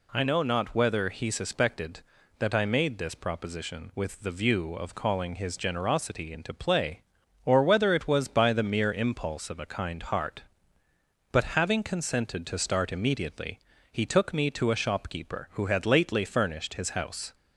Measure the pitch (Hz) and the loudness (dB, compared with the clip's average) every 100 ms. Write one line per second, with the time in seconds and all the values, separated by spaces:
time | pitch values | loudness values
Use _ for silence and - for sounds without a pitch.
0 | _ 120 135 165 135 120 104 113 120 107 | _ 0 2 2 4 2 2 4 4 4
1 | 95 - 113 - 95 - 123 - 80 85 | 0 -2 -4 -2 -6 0 0 0 -10 -10
2 | _ _ _ _ 110 110 104 123 160 104 | _ _ _ _ 0 2 2 2 0 -2
3 | 82 - 92 82 87 82 - 80 85 - | -8 -4 -6 -6 -8 -8 -8 -10 -10 -4
4 | 98 - 101 87 117 107 80 85 85 - | -6 -4 -8 0 2 2 0 -6 -8 -2
5 | 110 95 87 85 95 - 95 87 98 156 | 0 0 -2 -4 -6 -4 -4 -2 0 -2
6 | - - 80 80 - - - 180 78 80 | -4 -10 -10 -10 -12 -6 0 0 0 -8
7 | _ _ _ _ - 131 143 208 202 170 | _ _ _ _ 4 6 6 4 4 2
8 | - 143 135 113 117 113 104 104 107 87 | 2 2 2 4 4 4 2 2 2 0
9 | 117 117 82 78 - 80 76 - 90 85 | -2 -2 -6 -6 -8 -10 -8 -4 -4 -6
10 | - 98 76 - - _ _ _ _ _ | -2 -2 -2 -8 -20 _ _ _ _ _
11 | _ _ _ 123 - - 175 220 208 180 | _ _ _ 0 2 0 2 0 0 -4
12 | - 123 113 90 85 92 - 95 90 85 | -2 -2 -2 -6 -6 -4 0 0 0 0
13 | 120 135 78 - 80 - _ _ _ - | 0 0 -4 -6 -10 -12 _ _ _ -4
14 | 110 185 196 156 143 - 120 113 - 98 | 2 2 2 0 -2 0 0 2 0 -2
15 | - 82 - - - - 98 98 107 143 | -2 -10 -8 -10 -8 -4 0 2 4 4
16 | - 110 95 123 98 76 - - 90 - | 4 -2 0 0 0 -2 -8 -6 -6 -4
17 | 78 - - _ _ | -6 -8 -12 _ _